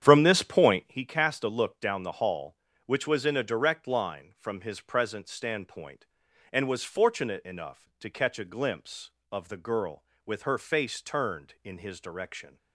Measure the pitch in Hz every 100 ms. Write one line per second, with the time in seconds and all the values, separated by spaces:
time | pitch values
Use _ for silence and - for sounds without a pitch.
0 | - 147 160 190 - - 143 92 _ 131
1 | 127 156 156 - 110 113 113 _ 107 98
2 | 90 - 110 80 71 _ _ _ - 139
3 | - 147 143 143 110 113 147 160 - 123
4 | 95 73 73 _ 110 101 104 98 - 127
5 | 117 110 - - 120 110 90 - 76 65
6 | _ _ _ _ _ 131 131 127 - -
7 | 233 233 120 92 92 90 78 - _ _
8 | 110 - 123 - 92 113 135 82 - -
9 | - _ _ 101 85 98 85 113 90 73
10 | _ _ - 107 139 127 - 156 127 -
11 | - 147 117 80 69 - 101 90 98 87
12 | 90 87 92 - 71 65 _